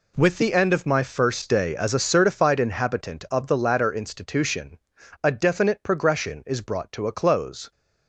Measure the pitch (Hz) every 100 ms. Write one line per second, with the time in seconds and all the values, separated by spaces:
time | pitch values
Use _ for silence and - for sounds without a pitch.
0 | _ - 170 180 226 175 185 175 147 135
1 | 131 - 123 - - 110 87 78 107 104
2 | - 175 190 - 151 139 117 90 123 110
3 | - 80 - 131 135 139 117 123 113 107
4 | 107 - 104 139 151 87 71 82 _ _
5 | - - 151 117 175 175 202 208 - 175
6 | 156 156 - 76 - 131 107 95 - -
7 | 107 - 170 120 65 67 - _ _ _